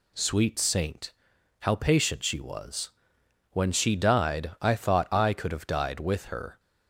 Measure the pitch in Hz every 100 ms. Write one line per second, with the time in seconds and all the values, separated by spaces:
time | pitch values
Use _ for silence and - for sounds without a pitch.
0 | _ - - 98 113 - - 95 78 -
1 | - _ _ _ _ _ - 107 - 156
2 | - - - - - 50 50 - - _
3 | _ _ _ _ _ 92 92 90 113 98
4 | 101 120 80 76 82 - 110 113 - 92
5 | - 95 107 101 87 80 - 73 69 69
6 | 80 98 - - - - _ _